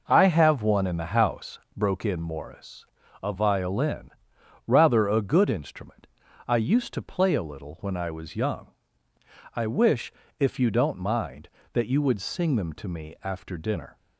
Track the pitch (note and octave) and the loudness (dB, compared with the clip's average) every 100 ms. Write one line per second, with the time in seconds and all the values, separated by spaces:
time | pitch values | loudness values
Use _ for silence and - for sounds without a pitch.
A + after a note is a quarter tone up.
0 | - C3 F#3+ D#3+ D#3 C#3+ G#2+ G2+ F#2+ E2+ | 4 4 6 6 4 4 2 2 2 -2
1 | D#2+ A2+ G2+ - - - _ - G2+ F#2+ | 0 2 2 0 -14 -20 _ -2 -2 0
2 | A2 E2+ E2 D#2+ B1 - - - _ _ | -2 -2 -4 -6 -8 -16 -20 -20 _ _
3 | _ - G2+ F#2+ G#2+ G2 F#2 G2+ D3+ F#2 | _ -8 -6 0 2 2 0 -2 -2 -4
4 | - _ _ _ _ - - C3 D#3+ A#2 | -12 _ _ _ _ -16 2 4 6 4
5 | G2+ A2 G2 E3 F#3 F#2+ D2 - C#2 _ | 2 0 2 2 2 -2 -6 -14 -18 _
6 | - _ _ - - B2 A2+ A#3+ - - | -20 _ _ -18 -2 0 2 0 0 -8
7 | - - F#3+ C3+ D#2+ C#2+ D2 - G2 F2+ | -8 0 2 2 -2 -10 -12 -8 -4 -4
8 | F2 D#2+ D#2+ G#2 C#3 - - _ _ _ | -4 -6 -8 -4 -4 -4 -12 _ _ _
9 | _ _ _ - - - A2+ C#3 A3+ C3 | _ _ _ -20 -12 -6 -2 2 2 2
10 | - _ _ _ C3+ - B2 G#2+ D3 F2 | -4 _ _ _ -2 2 2 2 0 -2
11 | F#2+ A#2 D#2 C2 D2+ _ _ B2 A2+ C#3 | -2 -2 -4 -10 -20 _ _ -2 0 0
12 | C#3+ A2 - - E3+ B2 E2+ D#2+ F#2+ E2+ | 2 0 -4 -4 0 0 -2 -6 -8 -8
13 | D#2 - F#2+ F#2+ - E2+ G#2 F#2+ C2 _ | -10 -10 -8 -8 -8 -6 -4 -4 -6 _
14 | _ | _